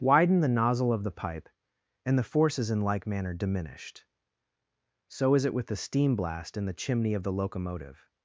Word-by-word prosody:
Widen 160 +8 +6
the 155 - +3
nozzle 120 0 +3
of 110 -3 -1
the 105 - -3
pipe, 85 -3 -8 0.6
and 135 0 +4
the 130 - +2
force 155 +5 +2
is 115 -3 -1
in 105 -1 +1
like 100 -2 -1
manner 95 -4 -4
diminished. 90 -6 -6 1.0
So 135 +1 +2
is 140 0 +3
it 140 - 0
with 125 -1 -3
the 105 - -4
steam 140 +6 +1
blast 85 -1 -5
in 105 - -3
the 95 - -3
chimney 115 +3 -1
of 105 -3 -2
the 95 - -3
locomotive. 90 -7 -6
105 Hz, 195 wpm, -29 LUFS, 95-130 Hz, 1.0 s, Widen